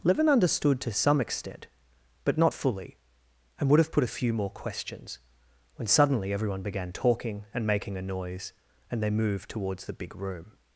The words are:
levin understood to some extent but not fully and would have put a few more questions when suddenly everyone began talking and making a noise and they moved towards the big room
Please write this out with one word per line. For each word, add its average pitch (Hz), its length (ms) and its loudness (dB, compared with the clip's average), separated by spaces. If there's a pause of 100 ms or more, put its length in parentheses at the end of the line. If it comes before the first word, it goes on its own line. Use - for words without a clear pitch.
levin 240 240 4
understood 175 540 4
to 117 100 -4
some 147 300 2
extent - 460 -8 (560)
but 143 140 2
not 160 180 4
fully 98 480 -4 (600)
and 139 120 0
would 151 100 8
have 160 120 0
put 135 120 4
a - 140 -6
few 117 160 0
more 104 160 0
questions - 680 -10 (580)
when 123 100 -4
suddenly 113 480 4
everyone 101 260 -2
began 92 320 -4
talking 117 640 0
and 117 120 -2
making 104 300 0
a 92 60 -4
noise 92 500 -6 (380)
and 113 120 -2
they 107 80 0
moved 104 380 0
towards 95 380 -4
the 98 80 -6
big 87 200 -10
room 90 440 -8 (160)